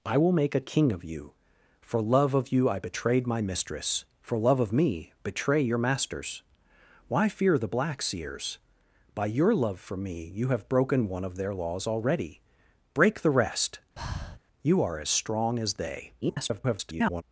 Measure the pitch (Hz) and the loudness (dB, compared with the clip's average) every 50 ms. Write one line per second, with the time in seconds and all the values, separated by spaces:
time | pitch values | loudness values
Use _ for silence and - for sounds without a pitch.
0 | _ 101 113 139 160 180 185 160 143 139 - 135 - - - 156 156 131 98 85 | _ 2 2 4 4 4 4 4 2 2 0 -2 -2 0 2 4 4 4 2 0
1 | - 80 80 76 - 73 _ _ _ _ _ _ _ _ _ _ _ - - 113 | -6 -8 -8 -10 -10 -12 _ _ _ _ _ _ _ _ _ _ _ -4 -2 -2
2 | 107 110 123 135 147 139 135 135 123 - 131 127 127 123 98 98 - 90 - - | 2 4 4 4 4 4 2 0 0 2 2 2 2 2 0 -2 -6 -6 -8 -2
3 | - 117 123 127 123 120 117 117 107 95 90 - - - 78 71 - - - - | 0 2 2 2 2 0 -2 0 -2 -2 -2 -4 -4 -6 -6 -6 -4 -4 -4 -6
4 | - _ _ _ _ - 120 110 107 123 139 127 120 98 107 131 175 147 95 80 | -6 _ _ _ _ -4 -2 2 4 4 4 4 2 0 2 2 2 2 0 -2
5 | 80 - _ _ _ 101 - - - - 139 156 139 113 117 120 117 123 135 131 | -8 -14 _ _ _ -6 -6 -2 0 2 2 2 2 0 0 0 2 0 0 0
6 | - - - 71 - - - - _ _ _ _ _ _ _ _ - - - - | -2 -6 -6 -8 -8 -10 -12 -12 _ _ _ _ _ _ _ _ -20 -20 -20 -20
7 | _ - 120 151 214 208 - - 190 190 165 127 110 95 - 120 139 165 143 - | _ -2 0 0 0 0 0 2 2 4 4 4 2 0 -2 -2 -2 -2 -4 -4
8 | - - - 87 78 71 69 - - - - - _ _ _ _ _ _ _ _ | -6 -6 -6 -6 -8 -8 -10 -8 -10 -10 -10 -12 _ _ _ _ _ _ _ _
9 | _ _ _ 107 104 107 110 131 165 214 240 170 123 107 95 85 - - 98 92 | _ _ _ -4 -4 -2 0 2 2 4 4 2 2 0 -2 -6 -10 -8 -6 -6
10 | 98 95 85 85 82 82 90 104 120 127 131 107 - _ 131 127 131 131 143 131 | -6 -6 -6 -8 -10 -10 -6 -4 0 0 0 -2 -2 _ 2 2 2 4 2 0
11 | 117 95 92 90 95 92 87 92 95 101 101 92 85 85 87 95 - 113 110 113 | 0 0 -2 -4 -4 -6 -4 -4 -4 -4 -2 -4 -4 -4 -4 -4 -4 -4 -4 -2
12 | 107 127 165 156 95 78 82 _ _ _ _ _ _ _ _ _ _ _ _ 139 | 0 -2 -2 -2 -4 -8 -10 _ _ _ _ _ _ _ _ _ _ _ _ 6
13 | 165 214 214 - - 165 135 131 110 - - - - - - - _ _ _ - | 6 6 4 4 2 4 4 6 4 2 0 -4 -4 -4 -6 -14 _ _ _ -10
14 | - - - - - - - - _ _ _ _ - 139 185 185 123 90 80 78 | -8 -6 -6 -6 -8 -10 -14 -18 _ _ _ _ 2 2 2 4 2 0 -2 -4
15 | 76 - - - - - 110 110 113 117 120 120 110 101 95 - 85 71 69 - | -4 -2 -2 -2 -2 -2 -2 0 0 0 0 -2 -2 -4 -4 -4 -4 -6 -6 -10
16 | - - - _ 107 - - 143 - - 113 - - 131 110 92 - - 80 82 | -12 -16 -12 _ -4 -4 -2 -2 -4 -4 -6 -2 0 -2 -2 -2 -6 -8 -2 0
17 | 233 202 87 85 - _ | 0 0 0 -4 -8 _